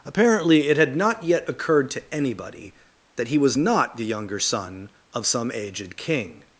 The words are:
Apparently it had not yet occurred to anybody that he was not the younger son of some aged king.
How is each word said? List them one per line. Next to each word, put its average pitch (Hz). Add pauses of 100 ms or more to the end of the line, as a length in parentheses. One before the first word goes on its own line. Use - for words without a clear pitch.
Apparently 165
it 147
had 143
not 208
yet 165
occurred 143
to -
anybody 101 (440)
that 123
he 147
was 139
not 160
the 117
younger 104
son 95 (240)
of 117
some 120
aged 101
king. 107 (160)